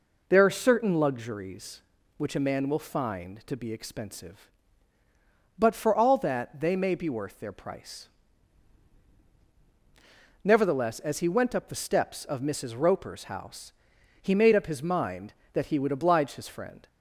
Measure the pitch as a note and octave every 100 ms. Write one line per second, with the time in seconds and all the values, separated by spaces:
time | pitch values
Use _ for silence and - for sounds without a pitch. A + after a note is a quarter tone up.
0 | _ _ _ F#3 G3 - B3+ A#3+ G#3+ E3
1 | D3 B2+ A2+ G#2 F#2+ F#2 - - _ _
2 | _ - D3 D3+ C#3 C3+ C3+ D3+ - D#3
3 | A#2+ F#2+ F2 G#2 - C3 A#2 A2 - -
4 | G#2 - F2+ F#2+ _ _ _ _ _ _
5 | _ _ _ _ _ - A3+ - A3+ G#3
6 | A#3+ C4+ D#3 B2 A#2+ C#3+ D#3 F#3+ F#3+ E3+
7 | E3+ A2+ G2 - G#2+ F#2 - - - -
8 | - _ _ _ _ _ _ _ _ _
9 | _ _ _ _ _ _ _ _ _ _
10 | _ - _ _ F#3 A3 G3+ C3+ A2+ -
11 | D#3 D3 E3+ G3+ B3 F#3+ - - - F#3
12 | - - - C3+ C#3+ C#3+ B2+ A#2 E3 F#3+
13 | G#2+ E2+ - G2 G2+ - - _ _ _
14 | _ _ - G3 A3+ G#3 F3+ C#3 E3 F3+
15 | A2+ F#2 G2+ _ _ D#3+ - D3+ C3+ C3+
16 | E3+ E3+ C#3+ - - - F#2+ - _ _